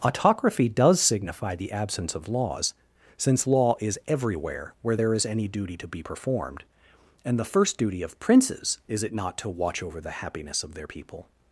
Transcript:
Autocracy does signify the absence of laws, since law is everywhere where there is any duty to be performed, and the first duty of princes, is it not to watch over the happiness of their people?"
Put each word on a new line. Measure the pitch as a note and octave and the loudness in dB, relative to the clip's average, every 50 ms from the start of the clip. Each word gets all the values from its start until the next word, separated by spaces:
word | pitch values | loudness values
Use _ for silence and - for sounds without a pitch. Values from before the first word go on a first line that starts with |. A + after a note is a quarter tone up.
| - | 4
Autocracy | B2 - - - G3 A3 - - A3+ - - B2+ | 2 2 6 4 4 4 6 0 0 2 2 0
does | A#2 G#2+ - B2 D#3+ F#3 F3 | 2 4 6 6 6 6 6
signify | - - A#2 G2+ G2+ E2+ D#2+ - A2 G2 F2+ | 4 2 2 0 -4 -6 -8 -8 -6 -8 -6
the | F2 F#2+ - | -6 -8 -6
absence | G#2 G#2 G#2+ G2+ - - F2+ D#2+ - | -4 -4 -4 -4 -4 -6 -6 -6 -6
of | E2 D#2 | -8 -8
laws, | G2 A2+ B2+ B2+ F#2+ C#2 - - - - _ _ _ _ _ _ - _ | -6 -4 -4 -4 -4 -4 -4 -4 -6 -6 _ _ _ _ _ _ -20 _
since | - - C#3 C3 B2 - | -2 2 2 2 4 4
law | C3 C3+ C3 B2+ A#2 A#2 - | 4 4 4 4 4 2 0
is | G#2+ G#2+ G2 - _ | -2 -4 -4 -6 _
everywhere | - D#3 C#3 B2 A2+ F#2+ D#2 D2 D#2 C#2+ C#2 D2 - _ _ | -2 -2 0 0 -2 -2 -2 -4 -6 -6 -8 -10 -14 _ _
where | - A#2 A2+ | -2 -2 0
there | G#2+ A2+ A2 | 2 2 2
is | A2 A2 - | 2 2 0
any | A2+ G#2+ A2 G#2+ G2 | 0 0 -2 -2 -2
duty | G2 G#2 G2+ F2 F2 | -2 -4 -4 -4 -6
to | E2 - E2 | -10 -10 -10
be | E2+ E2 | -10 -10
performed, | D#2 - D#2+ - - C3 C3 A2+ C#2+ C2+ C#2 - - _ _ _ _ _ _ _ _ _ _ _ _ | -8 -10 -10 -6 -2 -2 -2 -2 -2 -6 -10 -14 -18 _ _ _ _ _ _ _ _ _ _ _ _
and | - B2 A#2 | -2 0 0
the | G#2+ | 0
first | - - G3 G3+ - - - | 2 4 4 4 4 2 -2
duty | A#2+ G#2 F#2+ F2+ | -2 -2 -2 -4
of | E2+ D#2+ - _ | -6 -8 -10 _
princes, | - - A#3+ C4 B3+ - - - - - - - _ - | 4 8 8 8 8 6 -4 -6 -6 -6 -6 -6 _ -6
is | A2+ G#2 | -4 -2
it | A2+ G#2+ A2 | -2 -2 -2
not | A2 F#2+ F2+ - - | -2 -4 -4 -6 -6
to | - G#2+ | -8 -6
watch | F2+ E2+ F2 F2 F2 - | -2 -2 -2 -2 -2 -4
over | F#2+ E2+ E2 E2 | -8 -8 -10 -10
the | D#2 D#2+ | -10 -10
happiness | - - - D#2+ - D#2+ D2+ D2 D2 - - | -10 -8 -8 -8 -8 -10 -10 -6 -6 -6 -6
of | D2 - | -6 -12
their | D#2+ D2+ | -14 -14
people?" | - - D2+ C#2 - - D#2 - _ _ _ _ _ | -12 -12 -16 -14 -14 -16 -16 -16 _ _ _ _ _